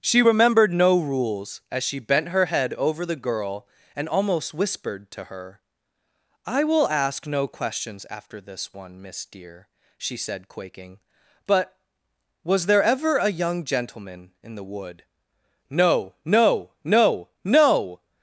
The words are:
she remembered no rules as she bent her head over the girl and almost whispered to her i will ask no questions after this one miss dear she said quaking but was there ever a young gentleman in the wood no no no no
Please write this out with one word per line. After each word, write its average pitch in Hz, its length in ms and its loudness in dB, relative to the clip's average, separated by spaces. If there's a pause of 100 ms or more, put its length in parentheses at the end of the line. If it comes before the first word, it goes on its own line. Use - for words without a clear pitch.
she 240 220 2
remembered 220 520 6
no 180 260 6
rules 123 640 -4 (120)
as 127 100 -4
she - 160 -6
bent 139 300 0
her 185 160 2
head 135 300 -2
over 151 300 -2
the 165 120 -4
girl 107 500 -4 (300)
and 147 120 -6
almost 185 460 0
whispered 113 560 -6
to 95 140 -10
her 95 360 -14 (880)
i 247 160 0
will 311 260 2
ask 139 380 -2
no 143 220 -2
questions 110 600 -8
after 107 320 -14
this 95 320 -14
one 92 280 -16
miss 95 240 -14
dear 87 420 -18 (300)
she - 200 -8
said 98 300 -8
quaking 95 540 -14 (460)
but 190 300 2 (680)
was 175 220 0
there 208 160 4
ever 269 340 2
a 202 120 0
young 175 360 -2
gentleman 98 680 -6 (100)
in 113 140 -14
the 104 80 -10
wood 95 400 -10 (680)
no 143 460 2 (100)
no 170 460 2 (140)
no 165 440 2 (140)
no 185 560 4 (240)